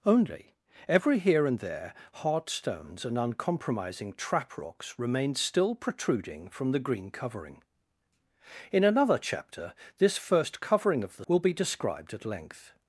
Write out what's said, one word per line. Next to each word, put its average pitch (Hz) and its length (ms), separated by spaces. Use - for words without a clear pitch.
Only, 202 520
every 214 320
here 165 260
and 127 140
there, 87 340
hard 156 340
stones 82 560
and 120 140
uncompromising 110 920
trap - 440
rocks - 400
remained 127 400
still 196 380
protruding 95 760
from 131 220
the 139 80
green 110 320
covering. 92 500
In 196 120
another 214 360
chapter - 560
this 196 180
first - 420
covering 185 440
of - 140
the - 100
will 175 120
be 180 120
described 101 640
at 104 100
length. 92 480